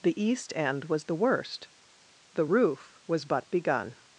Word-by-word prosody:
The 175 0 +2
east 235 +5 0
end 140 -2 -1
was 155 -2 -1
the 170 - -3
worst; 235 +10 0 0.7
the 165 - +2
roof 200 +10 +2
was 165 -5 -1
but - - -1
begun. 150 - 0
165 Hz, 160 wpm, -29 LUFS, 150-205 Hz, 0.7 s, The